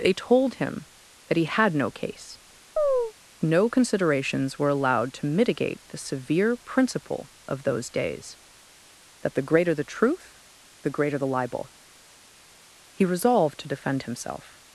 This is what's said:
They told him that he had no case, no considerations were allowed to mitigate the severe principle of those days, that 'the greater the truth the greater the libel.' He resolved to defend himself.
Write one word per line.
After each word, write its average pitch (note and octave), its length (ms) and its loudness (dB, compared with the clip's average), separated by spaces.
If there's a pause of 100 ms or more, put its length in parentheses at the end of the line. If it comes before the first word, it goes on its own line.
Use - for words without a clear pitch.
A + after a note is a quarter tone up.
They F#3 120 4
told B3+ 420 2
him - 320 -6 (400)
that D#3+ 100 2
he E3 60 2
had F#3 320 2
no B2+ 160 0
case, - 480 -12 (1040)
no E3+ 280 2
considerations C#3+ 920 0
were D3 80 2
allowed C3+ 460 0
to - 120 -8
mitigate D#3 640 0
the - 100 -12
severe E3 600 -2
principle - 720 -2 (180)
of C#3 160 -6
those C3 260 -2
days, - 460 -6 (840)
that - 140 -4
'the C3+ 80 0
greater E3 300 4
the C#3+ 120 -2
truth - 520 -2 (440)
the D3 80 -2
greater D3 280 -2
the C3+ 160 -2
libel.' B2+ 360 -4 (1200)
He G3 140 2
resolved F3+ 540 2
to - 100 -14
defend C#3 340 -2
himself. - 560 -10 (140)